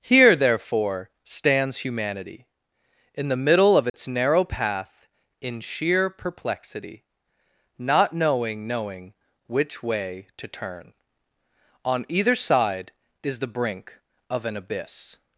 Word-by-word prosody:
Here, 255 -3 +9
therefore, 110 - 0
stands 135 -2 +2
humanity, 105 -7 -6 0.7
in 140 - -5
the 130 -2 0
middle 175 +9 +6
of - - +4
its 125 - -3
narrow 130 +8 +3
path 100 - -5 0.4
in 120 -2 -7
sheer 180 +9 +1
perplexity, 180 -2 -8 0.7
not 130 +4 +3
knowing 120 -10 -1
knowing 105 -5 -6 0.3
which 140 +4 -2
way 95 -5 -4
to - - -11
turn. - - -11 0.9
On 125 -1 -1
either 210 +8 +2
side 95 - +2 0.3
is 135 -4 -3
the 135 - -4
brink 110 -5 -6 0.3
of 125 -2 -4
an 115 -2 -4
abyss. 100 -3 -5
125 Hz, 115 wpm, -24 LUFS, 105-150 Hz, 0.9 s, Here